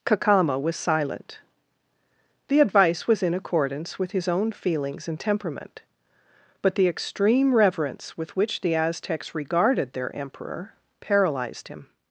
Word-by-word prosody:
Cacama 190 - +3
was 165 +4 -2
silent. 155 -4 -2 1.1
The 285 +2 +4
advice 195 - +4
was 220 -4 +3
in 175 -2 +1
accordance 160 -4 -2
with 185 -1 -3
his 190 -2 -2
own 190 +6 0
feelings 155 -9 -4
and 160 -1 -5
temperament; 205 -8 -4 0.8
but 190 -1 +2
the 190 -2 +4
extreme 230 - +2
reverence 180 - +1
with 160 -1 -8
which 205 +3 0
the 170 -3 0
Aztecs 160 0 -3
regarded 165 - +1
their 125 -1 -5
emperor 145 +8 -9 0.3
paralyzed 160 - 0
him. - - -14
175 Hz, 135 wpm, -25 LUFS, 155-200 Hz, 1.1 s, The